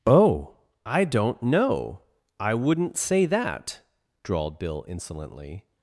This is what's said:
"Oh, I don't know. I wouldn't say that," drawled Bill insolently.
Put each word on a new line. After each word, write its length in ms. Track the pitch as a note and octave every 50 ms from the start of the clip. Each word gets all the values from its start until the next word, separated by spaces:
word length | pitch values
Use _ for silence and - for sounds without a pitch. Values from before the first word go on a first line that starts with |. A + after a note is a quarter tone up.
| _
"Oh, 500 | A2+ C3 F3 G#3+ F#3+ G2+ D2 C#2+ - - _ _ _ _ _ _
I 200 | A2 B2 F3 G3
don't 360 | D#3+ B2+ A2 G#2 A#2 - - A#2+
know. 580 | A#2+ C#3+ F#3 B3 C#4 - C2+ A#1 A1+ - - _ _ _ _ _ _ _ -
I 140 | G2 G#2+ A2+
wouldn't 440 | A#2 B2+ D3 E3 E3 F3 F3 -
say 280 | - - - F#3+ F#3+ F#3
that," 540 | D#3 F#3+ A3 B3 - C#2+ - - - - - _ _ _ _ _ _ _ _ _
drawled 360 | - F#2+ D#2+ D2+ D#2 D#2 -
Bill 260 | F#2+ E2 D2+ D2+ -
insolently. 800 | - F2+ E2+ - - D#2 D#2 D2+ - G#1+ C#2 D2 C#2+ E2 F#2+ _ _ _ _